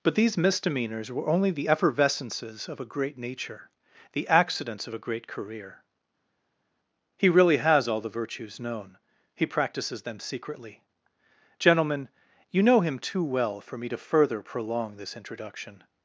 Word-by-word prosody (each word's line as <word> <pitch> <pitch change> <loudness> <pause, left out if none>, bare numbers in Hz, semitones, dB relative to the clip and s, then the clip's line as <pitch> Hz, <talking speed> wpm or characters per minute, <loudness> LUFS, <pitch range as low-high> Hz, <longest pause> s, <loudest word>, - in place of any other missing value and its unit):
But - - +2
these 220 -1 +3
misdemeanors 140 - 0
were 125 - -4
only 190 +5 +3
the 150 -4 -4
effervescences 140 - +1
of - - -10
a 130 - -7
great 140 +2 -5
nature, 125 +1 -9 0.4
the - - -3
accidents - - +2
of 115 - -10
a 115 - -6
great 115 -1 -6
career. 105 -2 -10 1.4
He 190 - +6
really 175 -4 +7
has 150 -5 +4
all 110 -1 -1
the 115 - -6
virtues 115 -1 -8
known, 105 -6 -8 0.4
he - - +1
practices - - -3
them - - -9
secretly. - - -10 0.8
Gentlemen, 150 -5 +4 0.4
you 190 - +3
know 240 +1 +8
him 155 -8 -1
too 180 +7 -3
well 125 -8 -1
for 125 - -12
me 120 +1 -6
to - - -5
further 145 -9 +2
prolong 115 -2 -5
this 100 -2 -10
introduction." - - -12
130 Hz, 155 wpm, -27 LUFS, 115-160 Hz, 1.4 s, know